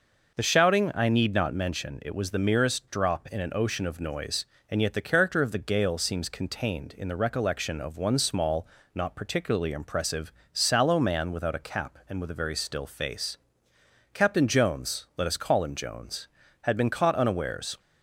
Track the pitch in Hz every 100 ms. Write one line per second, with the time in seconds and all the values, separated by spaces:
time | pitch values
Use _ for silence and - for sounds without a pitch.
0 | _ _ _ - - 165 175 202 202 -
1 | 117 117 113 101 80 82 90 85 - 69
2 | - 95 92 95 98 110 127 - _ 101
3 | 95 82 - 110 87 104 113 - 92 82
4 | 80 73 76 - - _ _ 107 107 104
5 | - 165 185 170 131 98 85 101 101 82
6 | - 92 82 - 92 - 117 82 71 -
7 | 95 87 113 131 101 85 - 80 71 78
8 | 95 131 - 95 80 80 - - _ 90
9 | 87 - 104 175 170 101 82 73 - 82
10 | - 80 78 _ _ - - 117 139 170
11 | 110 82 82 85 85 80 - 107 71 -
12 | - 95 85 82 80 73 - 73 69 -
13 | 71 57 - - _ _ _ _ _ _
14 | _ - 202 190 131 131 110 71 64 -
15 | - - 85 - - 123 78 65 62 57
16 | 57 - - _ _ _ - 110 120 -
17 | 170 110 120 87 69 50 - - _ _